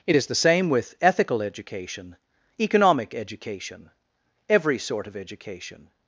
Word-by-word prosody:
It 170 Hz, -5 st, +5 dB
is 140 Hz, -5 st, +3 dB
the -, -, -3 dB
same 170 Hz, +1 st, +4 dB
with 120 Hz, -4 st, -1 dB
ethical 180 Hz, -, +2 dB
education, 95 Hz, -3 st, -11 dB, 0.4 s
economic 205 Hz, -4 st, +3 dB
education, -, -, -11 dB, 0.6 s
every 155 Hz, -, +3 dB
sort 105 Hz, -1 st, -6 dB
of 105 Hz, 0 st, -16 dB
education. 95 Hz, -3 st, -14 dB
145 Hz, 130 wpm, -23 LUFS, -, 0.6 s, It